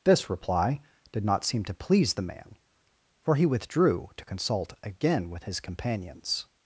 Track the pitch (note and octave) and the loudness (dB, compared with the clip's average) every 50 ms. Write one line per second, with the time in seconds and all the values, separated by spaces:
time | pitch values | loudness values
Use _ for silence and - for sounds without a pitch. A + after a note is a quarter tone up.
0 | _ F#3+ F#3+ - - - F#2 - - - F#2 F2 F2 A#2+ D3 C#3+ - _ _ _ | _ 6 4 4 4 -4 -6 -4 -2 0 2 2 2 2 0 -2 -6 _ _ _
1 | _ _ - A2 G2+ G#2 G2 - - - - A2+ G2 - F#2+ _ - - F#3+ G3+ | _ _ -6 -2 2 2 2 2 0 -2 -2 -2 -4 -4 -8 _ 2 4 4 4
2 | D#3+ G2+ - - F#2 F2 - - - - - _ _ _ _ _ _ _ _ _ | 4 2 0 -4 -6 -6 -8 -12 -16 -20 -20 _ _ _ _ _ _ _ _ _
3 | _ _ _ _ _ - D3+ C#3 F3 D#3 C3 A2+ - - - D3+ F#3 D#3+ F2+ F2 | _ _ _ _ _ 0 2 4 4 2 2 0 -2 -2 0 2 4 4 2 0
4 | - - _ - - - F#2+ F#2 - - A2+ G2 F2 - - _ - A2 F#2 _ | -4 -12 _ -20 -12 -10 -10 -8 -4 -2 -2 -2 -4 -6 -12 _ -12 -12 -6 _
5 | - D#3+ F3 A#2 F2 E2+ F2 E2+ - G#2 F2+ - - - F2+ - - B2 A2+ G2+ | 0 0 0 0 -2 -6 -10 -10 -10 -8 -10 -8 -8 -10 -10 -6 -4 -4 -4 -4
6 | F2+ F2 - - _ - - - - _ _ _ _ | -6 -12 -16 -14 _ -6 -6 -6 -8 _ _ _ _